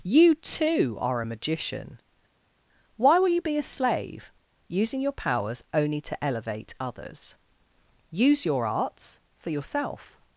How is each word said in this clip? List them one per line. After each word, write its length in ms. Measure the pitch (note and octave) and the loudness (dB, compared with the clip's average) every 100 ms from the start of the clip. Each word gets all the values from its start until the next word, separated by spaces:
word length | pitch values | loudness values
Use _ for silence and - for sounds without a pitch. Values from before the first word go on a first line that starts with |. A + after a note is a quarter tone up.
'You 300 | F3+ C4+ E4+ | 4 6 6
too 640 | D#4 - - D#4 E4 C3+ G#2+ | 6 0 0 2 2 0 0
are 220 | B2 B2 | -2 -2
a 60 | A2+ | -4
magician! 760 | A2+ - D#3+ - A2 - - _ _ _ _ _ _ _ _ _ - | -6 -4 -4 -4 -6 -10 -16 _ _ _ _ _ _ _ _ _ 2
Why 200 | B3+ F4 | 4 6
will 120 | F#4 | 4
you 120 | F4 | 2
be 160 | D#4 D4+ | 0 0
a 60 | |
slave, 720 | - - B3+ C#3 G#2 - - _ _ _ _ | 2 2 2 -2 -4 -12 -18 _ _ _ _
using 320 | F3 A3 C4 | 0 0 0
your 140 | C#4 | -4
powers 500 | - D#3+ A#2+ G#2 B2 - | -2 -2 -2 -2 -8 -2
only 280 | D#3 D3+ D3+ | 0 0 -2
to 240 | - - | -6 -4
elevate 500 | C#3+ A#2 A#2 A2 - - | -2 -4 -6 -8 -8 -8
others? 560 | B2+ - - D3 - - _ _ _ _ _ _ _ | -8 -8 -14 -10 -10 -12 _ _ _ _ _ _ _
Use 340 | D#3+ C4 C#4+ | 2 4 4
your 220 | E3+ C3+ A2+ | 2 0 0
arts 540 | A#2 B3+ - - - _ _ | -2 -4 -4 -6 -6 _ _
for 120 | - | -6
yourself!' 680 | D3 - C#4+ C#4 - - _ _ | -6 -4 -4 -4 -8 -16 _ _